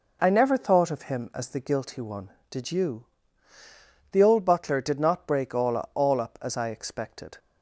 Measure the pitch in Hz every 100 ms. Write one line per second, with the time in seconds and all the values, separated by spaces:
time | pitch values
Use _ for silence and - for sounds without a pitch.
0 | _ _ 185 202 269 262 - 180 170 151
1 | - 127 120 135 123 139 131 139 127 -
2 | 110 101 98 _ _ 135 123 175 180 113
3 | _ _ _ _ _ - - - _ _
4 | _ 196 202 226 180 175 - 139 131 143
5 | 156 175 - 143 131 123 123 117 - -
6 | 139 131 113 - 127 123 117 110 - -
7 | 110 - 80 - _ _